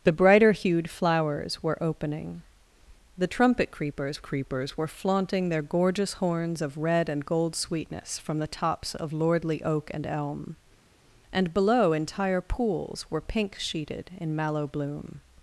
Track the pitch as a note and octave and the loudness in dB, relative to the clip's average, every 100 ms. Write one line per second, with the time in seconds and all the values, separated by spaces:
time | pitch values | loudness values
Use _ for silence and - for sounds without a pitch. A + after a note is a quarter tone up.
0 | F#3 D#3+ F#3 G#3 A3 F#3+ F#3+ E3+ E3 - | 4 6 8 10 8 6 2 2 0 0
1 | F3 E3 D#3 D3+ E3 - D#3+ - D#3+ D#3 | 2 2 2 -2 -6 -4 -2 0 -2 -2
2 | D3+ D3+ E3+ E3+ - _ _ _ - - | -6 -6 -8 -12 -16 _ _ _ -20 -20
3 | _ - F3+ - A#3+ A#3+ - - D3 - | _ -4 -4 4 4 4 -2 -4 -6 -4
4 | C#3 D3+ - C#3+ C3 C3+ C3+ - D#3 - | -6 -6 -6 -4 -2 -4 -4 -4 -6 -2
5 | F#3+ G3 F#3+ F#3+ F3+ D#3+ D3 F3 F#3 F#3 | 0 0 0 0 0 -2 0 2 2 2
6 | G3 - F3+ E3 E3+ E3 D3+ D3+ D#3+ E3+ | -4 0 0 0 -2 -2 -4 -2 2 2
7 | E3 D3 C#3+ E3 E3 D#3+ - E3 - - | 2 -2 0 0 0 -2 -4 -4 -4 -10
8 | - - - D#3 D3+ - E3 - - - | -10 -10 -4 -2 -4 -2 -2 -2 -6 -6
9 | D#3 D#3 E3 E3+ D#3+ D#3 D#3 D#3 - D3+ | -6 0 2 2 0 -2 0 -2 -2 -8
10 | - D3+ D3 D3 D3 D#3+ _ _ _ _ | -4 -4 -6 -8 -10 -14 _ _ _ _
11 | _ _ _ F#3+ F#3 F#3+ G3 B3 F#3 D#3 | _ _ _ -2 0 2 4 4 4 2
12 | D#3 - F#3+ F#3 - - A#3 D#3 D3 - | -2 -2 0 0 -2 -2 0 -2 -4 -10
13 | - D#3+ - A3 G3+ - - E3 D3+ - | -6 -6 -2 -2 -2 -4 -6 -6 -6 -8
14 | - F#3 E3 D#3 D#3 D3+ D3 D3+ C#3+ D3 | -10 -8 -4 -2 -2 -2 -4 -4 -6 -6
15 | - C#3+ _ - | -12 -16 _ -20